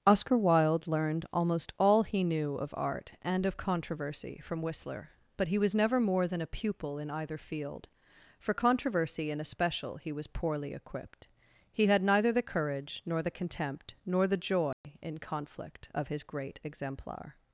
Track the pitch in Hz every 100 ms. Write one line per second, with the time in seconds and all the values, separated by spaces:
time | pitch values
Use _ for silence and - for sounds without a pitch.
0 | - 208 - 247 190 165 156 160 165 156
1 | 156 160 160 - 170 170 - - 196 214
2 | 214 196 175 160 147 139 147 - 143 -
3 | - - - 185 190 - - 175 - 160
4 | 147 151 - - - 165 160 160 - 123
5 | 87 _ _ - 180 202 202 214 220 254
6 | 214 185 180 175 160 - 214 - 147 143
7 | 151 151 156 156 - 156 143 147 - _
8 | _ - - _ - 202 240 254 262 190
9 | 160 - 151 151 156 - 175 - 127 -
10 | 160 147 151 - 165 151 143 - - 127
11 | - - - _ _ _ _ - 208 202
12 | 196 202 226 233 - 175 151 139 143 -
13 | - 165 165 - 175 - 147 139 - -
14 | - 185 190 190 - 190 151 135 143 -
15 | 165 156 - 151 147 - 156 - - -
16 | 143 147 - 147 139 - 151 147 139 139
17 | - - 131 - _